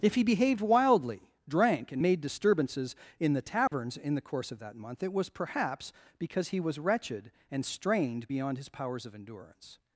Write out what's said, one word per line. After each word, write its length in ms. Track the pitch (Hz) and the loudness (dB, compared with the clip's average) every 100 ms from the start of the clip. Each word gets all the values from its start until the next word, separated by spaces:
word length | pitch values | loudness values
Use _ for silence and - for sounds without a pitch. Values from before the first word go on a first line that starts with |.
If 140 | 208 | 4
he 80 | 254 | 4
behaved 380 | 233 196 262 233 | 4 4 4 2
wildly, 680 | 214 233 269 220 123 101 - _ - | 4 4 6 4 4 -8 -12 _ -2
drank, 440 | 156 233 143 - | 4 4 4 -2
and 120 | 131 | 2
made 200 | 175 180 | 4 2
disturbances 760 | 143 - 208 175 135 139 127 - - _ | 0 0 2 4 2 -2 -6 -8 -20 _
in 140 | 156 | 2
the 80 | 139 | 2
taverns 560 | - 220 262 139 120 - | 0 0 0 0 -6 -6
in 180 | 143 | -2
the 60 | 147 | -2
course 300 | - 135 - | -2 -6 -6
of 60 | 113 | -10
that 180 | 107 113 | -12 -12
month, 260 | 110 123 | -12 -8
it 100 | 190 | -4
was 160 | 196 185 | -2 -4
perhaps 640 | - 175 294 165 139 - _ - _ | -6 -6 -2 -4 -4 -12 _ -20 _
because 300 | 165 196 175 | -4 -2 -2
he 120 | 190 | -2
was 180 | 160 147 | -2 -2
wretched 540 | 165 233 - 107 104 _ _ | 0 0 -2 -10 -10 _ _
and 140 | 139 | -6
strained 640 | 131 - 190 214 135 117 117 | -6 -4 0 2 0 -2 -4
beyond 320 | 135 135 131 | -4 -2 -4
his 100 | 139 | -8
powers 380 | - 131 123 117 | -8 -6 -6 -10
of 80 | |
endurance. 640 | 104 101 104 82 _ - - _ | -14 -14 -16 -18 _ -20 -20 _